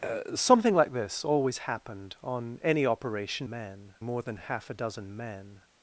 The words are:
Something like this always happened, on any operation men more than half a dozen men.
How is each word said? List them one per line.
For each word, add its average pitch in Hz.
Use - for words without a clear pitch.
Something 233
like 160
this 110
always 143
happened, 101
on 120
any 156
operation 113
men 101
more 120
than 117
half 107
a -
dozen 104
men. 101